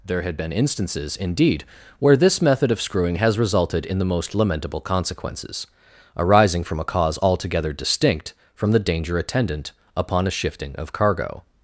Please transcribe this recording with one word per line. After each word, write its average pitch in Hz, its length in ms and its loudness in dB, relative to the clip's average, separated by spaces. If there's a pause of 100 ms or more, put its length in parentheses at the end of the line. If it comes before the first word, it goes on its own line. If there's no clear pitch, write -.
There 90 160 -2
had 87 140 -4
been 80 160 -6
instances, 87 640 -2
indeed, 92 480 0 (340)
where 139 180 6
this 180 240 4
method 139 320 4
of - 80 0
screwing 87 360 0
has 107 220 2
resulted 92 480 0
in 95 120 -2
the 95 60 0
most 87 300 -2
lamentable 85 460 0
consequences, - 840 -6 (500)
arising 90 480 4
from 78 160 -4
a 73 40 -6
cause 82 380 0
altogether 87 500 0
distinct - 640 -2 (200)
from 107 180 0
the 113 60 4
danger 85 400 -2
attendant 85 540 -4 (240)
upon 90 300 0
a 92 40 2
shifting - 460 -6
of - 160 -10
cargo. 90 520 -2 (200)